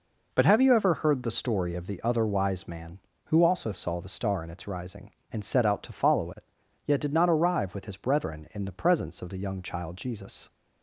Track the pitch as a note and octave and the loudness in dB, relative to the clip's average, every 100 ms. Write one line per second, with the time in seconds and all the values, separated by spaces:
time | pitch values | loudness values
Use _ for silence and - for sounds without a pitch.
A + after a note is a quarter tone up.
0 | _ _ _ - C3 A3 C4 A#3 G3 - | _ _ _ 2 4 6 6 4 4 2
1 | D#3 C#3 A#2+ - - G#2 F2 F2 F2+ F#2+ | 2 2 -2 -4 -2 0 0 -2 -4 -2
2 | A#2 A#2 A2 G2 G2 F#2+ - E2+ E2 F#2 | 0 2 2 2 0 -2 -6 -10 -10 -14
3 | _ _ _ D#3+ E3+ F3+ A2+ G2 - F2 | _ _ _ 4 4 2 -2 -4 -4 -4
4 | F#2 - A2+ F#2+ E2 F2+ - F2+ F2+ - | -6 -4 -2 -2 -4 -8 -6 -6 -6 -10
5 | F#2 _ _ A2 - C3 G#2+ G2+ - - | -14 _ _ -4 2 4 4 2 -4 0
6 | D3 C3+ E2+ - _ _ _ _ - C#3+ | 2 2 -2 -8 _ _ _ _ 0 0
7 | D3 D#3 F3 D#3 F3 F3 - G2+ - G2 | 2 2 4 4 2 0 -2 -4 -8 -6
8 | B2 D3 E2 D#2 D#2 G#2+ F#2+ - F3 E3 | 0 0 0 -8 -8 -6 -6 0 2 2
9 | E2+ - F2+ F#2 G2 F#2+ F2+ F2 E2 F2 | 0 -6 -6 -4 -4 -4 -6 -6 -6 -6
10 | B2+ G#2+ G2 - - _ _ _ | -6 -6 -8 -10 -10 _ _ _